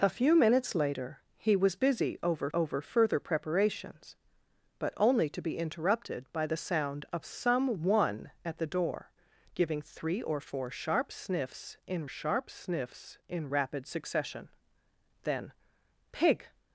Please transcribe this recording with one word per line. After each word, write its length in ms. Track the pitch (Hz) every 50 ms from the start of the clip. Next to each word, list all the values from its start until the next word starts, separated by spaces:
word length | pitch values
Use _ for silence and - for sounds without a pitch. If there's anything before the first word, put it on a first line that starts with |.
A 80 | - 190
few 260 | - - 240 285 339
minutes 380 | 339 247 214 240 262 247 - -
later 480 | 170 147 143 143 139 127 135 147 - _ _ _
he 220 | _ - 220 208
was 180 | 185 185 196 190
busy 420 | _ 254 277 262 - 165 131 98 - -
over 260 | 175 165 - 147 139 -
over 260 | 175 165 147 143 139
further 400 | - - - 240 226 214 170 143
preparations, 960 | _ - 160 151 - 156 160 190 208 214 - - - - - - - - - _ _ _ _ _ _ _ _ _ _ _ _
but 160 | _ - 135 -
only 320 | - 202 240 269 233 165
to 140 | 143 - -
be 160 | 156 165 139
interrupted 760 | 110 170 156 - 170 156 180 220 233 - - 98 113 131 _
by 140 | - 165 156
the 100 | 147 160
sound 500 | 160 - - 180 160 147 143 143 143 - -
of 140 | - - -
some 560 | - - - - 247 240 254 269 269 220 165
one 480 | 156 180 208 220 170 117 101 107 - 143 - _ _
at 140 | 170 156 -
the 80 | 165
door 440 | 147 - 185 175 151 - - - _ _ _ _ _ _ _ _ - -
giving 260 | - 175 151 156 151
three 400 | 147 - - - - 160 175 226
or 180 | - - 156 143
four 300 | - - - 135 131 123
sharp 420 | - - - 165 165 220 269 -
sniffs 680 | - - - - 185 165 131 - - - - - - _ _
in 200 | - 185 170 151
sharp 440 | 135 - - - 151 180 247 - -
sniffs 680 | - - - - 175 151 123 - - - - - - _ _ -
in 200 | - 165 156 135
rapid 380 | 139 143 135 - - 139 131
succession. 640 | - - 165 - - - 160 143 - - 120 - - - _ _ _ _ _ _ _ _ _ _ _ _ _ _
Then 300 | 151 139 123 104 139 - _ _ _ _ _ _ _ _ _ _ _
"Pig!" 360 | - - 311 339 202 - - - _ _ _ _